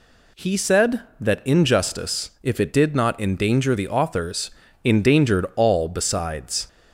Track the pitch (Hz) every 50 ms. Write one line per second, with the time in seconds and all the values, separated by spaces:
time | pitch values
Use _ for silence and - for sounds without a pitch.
0 | _ _ _ _ _ _ _ - - 185 196 196 - - 190 196 226 240 254 220
1 | - _ _ _ 110 107 98 - - 131 139 175 165 123 123 98 92 - - 85
2 | 85 - - - - - _ _ - 131 117 - 104 - - 135 151 156 143 135
3 | 117 117 - - 107 98 95 90 104 104 117 135 127 135 127 101 95 - 104 127
4 | 156 160 - 92 82 85 - - - - - - _ _ _ _ _ 127 110 107
5 | 98 127 139 156 151 117 101 90 87 - - - 113 113 98 85 82 82 90 87
6 | - - - 92 85 82 78 73 64 - - - - - _ _ _ _